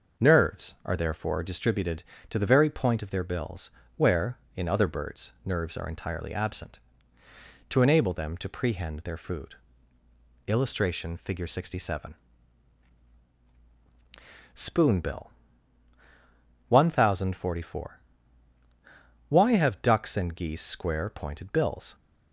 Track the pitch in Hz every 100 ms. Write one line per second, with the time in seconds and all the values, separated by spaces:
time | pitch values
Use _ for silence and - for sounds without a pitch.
0 | _ _ 123 156 82 - - - - 87
1 | 82 78 87 82 90 90 120 104 85 82
2 | - - - 107 101 131 151 - 123 117
3 | 98 95 90 87 82 85 - _ _ -
4 | 143 87 104 - _ - 85 104 92 73
5 | 73 - - _ 95 87 82 85 82 82
6 | 87 80 78 - 107 - - - _ _
7 | _ _ - - - - _ 131 127 160
8 | 104 80 78 82 95 - 123 92 82 76
9 | 85 80 - 82 - - _ _ _ _
10 | _ _ _ _ - 113 135 - 95 85
11 | 85 85 - 90 85 - - 90 - 76
12 | - - _ _ _ _ _ _ _ _
13 | _ _ _ _ _ _ _ _ _ _
14 | _ - - - - - - - 151 95
15 | 73 - - _ _ _ _ _ _ _
16 | - _ _ _ _ _ _ 123 160 -
17 | 110 95 95 90 90 85 - - 73 -
18 | _ _ _ _ _ _ _ _ - -
19 | _ _ _ 151 226 220 147 101 120 110
20 | - - 87 82 82 80 - - 87 78
21 | 95 - 76 73 92 160 123 - - -
22 | _ _ _